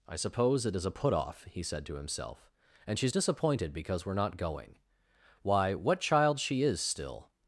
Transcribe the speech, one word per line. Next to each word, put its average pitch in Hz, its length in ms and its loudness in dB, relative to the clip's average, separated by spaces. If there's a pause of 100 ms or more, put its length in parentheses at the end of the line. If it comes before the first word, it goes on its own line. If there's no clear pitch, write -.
"I 87 80 -10
suppose 120 500 0
it 101 100 -2
is 90 100 -2
a 95 60 0
put 139 220 0
off," - 320 -2
he - 180 -10
said 76 220 -6
to 73 100 -8
himself; 71 540 -8 (360)
"and 110 120 -2
she's 127 160 0
disappointed 147 640 0
because 87 320 -4
we're 98 80 -4
not 101 240 0
going. 76 400 -6 (640)
Why, 98 340 4
what 156 240 0
child 147 400 4
she 135 240 0
is 117 180 2
still! 65 500 -6 (160)